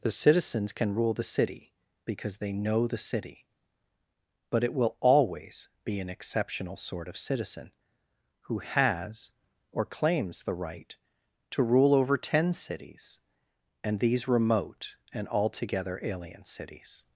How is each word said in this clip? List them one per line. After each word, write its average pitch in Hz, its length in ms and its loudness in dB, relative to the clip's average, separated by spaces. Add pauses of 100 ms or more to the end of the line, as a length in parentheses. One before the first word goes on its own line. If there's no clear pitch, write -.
The 110 100 0
citizens 147 600 4
can 101 240 -2
rule 113 180 2
the 113 100 -2
city - 500 -2 (320)
because 104 320 -6
they 101 140 -6
know 107 360 0
the 117 100 -2
city; - 480 -4 (1040)
but 117 140 2
it 120 100 -2
will 123 260 0
always 123 720 2 (160)
be 101 140 -2
an 92 100 -6
exceptional 92 680 -4
sort 85 320 -6
of 87 80 -12
citizen 107 560 -4 (720)
who - 180 -4
has 107 720 -2 (400)
or - 140 -2
claims 147 560 -2
the 95 140 -2
right 87 400 -10 (560)
to - 100 0
rule 131 320 6
over 135 240 4
ten 165 340 2
cities, - 680 -4 (640)
and 104 160 0
these 120 280 2
remote 113 680 2 (180)
and 107 160 -6
altogether 101 720 -2
alien 90 440 -8
cities. - 600 -8 (100)